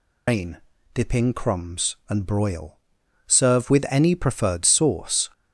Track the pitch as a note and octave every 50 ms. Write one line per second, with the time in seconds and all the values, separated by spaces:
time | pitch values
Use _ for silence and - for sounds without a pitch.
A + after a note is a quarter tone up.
0 | _ _ _ _ _ - A#2+ G#2 F2+ E2+ E2 - - _ _ _ _ _ _ -
1 | A#2 - C3+ A#2+ A#2 B2+ A#2 - - A#2+ G2+ F2+ E2+ E2+ F2 F2+ - - - _
2 | _ - G2+ G#2 F#2+ F2 G#2+ G2+ G#2 G2+ F2+ D#2+ D2+ D2+ _ _ _ _ _ _
3 | _ _ _ _ _ - - - C#3 B2+ B2 B2 B2 - C#3 C#3+ C#3 - C3 C#3
4 | D#3 E3+ F3 - - C#3+ - - A#2 F#2+ F2+ E2+ - - - - D#3 C#3+ F#2+ D#2+
5 | - - - - - - _ _ _ _